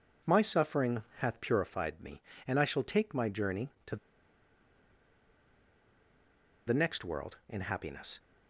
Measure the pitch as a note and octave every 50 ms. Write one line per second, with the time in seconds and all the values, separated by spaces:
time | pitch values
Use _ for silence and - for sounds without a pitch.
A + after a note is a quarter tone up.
0 | _ _ _ _ _ D#3+ E3+ G#3 G#3+ - - F3 D3+ - - D3 C3 A#2+ A#2+ A#2
1 | - _ - - - A#2+ - - - - B2 G#2 F2 - - F#2+ E2 D#2 D#2+ D#2+
2 | - - C#2+ - _ - - - - - B2+ C#3 D3 C#3 - C#3+ - - - G#3
3 | G#3+ - - C3+ A#2 A2 G2 A2 G#2 G2 F#2 G2 B2 C#3 _ _ _ - - G#2
4 | _ _ _ _ _ _ _ _ _ _ _ _ _ _ _ _ _ _ _ _
5 | _ _ _ _ _ _ _ _ _ _ _ _ _ _ _ _ _ _ _ _
6 | _ _ _ _ _ _ _ _ _ _ _ _ _ - A#2+ C#3+ E3 D#3+ - -
7 | - F2+ D#2+ C#2+ - - - - _ - - G2 F#2+ - G2 - - D#2 C#2 -
8 | - - - - _ _ _ _ _